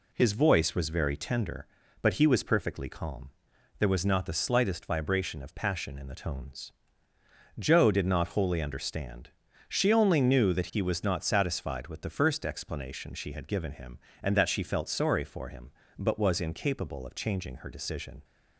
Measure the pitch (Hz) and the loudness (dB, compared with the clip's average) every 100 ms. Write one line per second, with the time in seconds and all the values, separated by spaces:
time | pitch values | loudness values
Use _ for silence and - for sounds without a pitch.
0 | _ - 120 104 156 98 78 92 78 82 | _ 2 2 6 6 6 4 -2 0 0
1 | 73 73 - 120 110 65 - _ _ _ | 0 -2 -2 -2 -2 -6 -12 _ _ _
2 | - - 151 127 - 107 - - 69 - | 0 4 4 4 4 0 0 -6 -8 -6
3 | 80 62 65 _ _ _ _ _ 101 92 | -8 -8 -12 _ _ _ _ _ 2 2
4 | 98 95 92 - - 123 113 87 - 82 | 2 0 0 -6 0 2 2 -2 -4 -4
5 | 78 95 90 73 69 - 101 92 - 69 | 0 0 0 -8 -10 -4 -4 -2 -6 -8
6 | 67 67 - 69 65 - - _ _ _ | -10 -6 -6 -6 -8 -12 -16 _ _ _
7 | _ _ _ - - - 101 170 120 98 | _ _ _ -20 -16 -4 4 6 6 4
8 | 90 90 85 - 95 85 73 67 - 82 | 2 2 2 0 0 0 -2 -4 -6 -6
9 | 64 58 - _ _ _ _ - 196 226 | -8 -12 -18 _ _ _ _ 0 4 4
10 | 208 160 127 135 101 87 87 107 90 87 | 4 4 4 6 4 2 0 -2 0 0
11 | 104 90 - 104 92 - 76 64 - 76 | 0 -2 0 0 0 -2 -6 -6 -8 -8
12 | 92 - 151 147 80 - - 76 65 - | -8 0 0 0 -6 -6 -8 -6 -6 -8
13 | - - - 73 67 101 78 69 64 62 | -10 -8 -8 -8 -4 -2 -2 -8 -12 -14
14 | _ - 98 101 87 - 90 90 80 - | _ -6 0 2 2 0 -2 -2 -2 -2
15 | 156 95 69 - 64 64 62 _ _ - | 0 0 -2 -8 -10 -10 -16 _ _ -2
16 | 98 107 101 87 82 80 143 135 80 71 | -2 2 2 2 -2 -2 -4 -2 -6 -6
17 | 64 - 113 95 71 64 69 67 - 76 | -10 -6 -2 -2 -4 -10 -10 -10 -6 -6
18 | - 65 - _ _ | -8 -14 -18 _ _